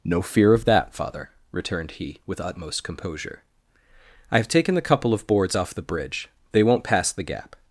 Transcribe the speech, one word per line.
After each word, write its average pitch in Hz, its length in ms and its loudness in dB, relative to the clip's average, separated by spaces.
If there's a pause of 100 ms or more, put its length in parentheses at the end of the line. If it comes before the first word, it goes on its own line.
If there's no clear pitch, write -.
"No 87 180 0
fear 104 320 6
of 113 120 2
that, 110 280 2
father," - 360 -10 (240)
returned 85 380 -6
he, 73 340 -12
with 95 160 -8
utmost 85 420 -8
composure. 82 600 -10 (880)
"I 113 80 4
have 113 100 0
taken 165 240 2
the 175 80 2
couple 127 320 2
of 107 140 -2
boards 101 300 2
off 90 200 -2
the 98 60 -8
bridge. 78 480 -8 (240)
They 107 100 6
won't 117 220 4
pass 92 260 0
the 98 120 -10
gap." - 340 -12 (140)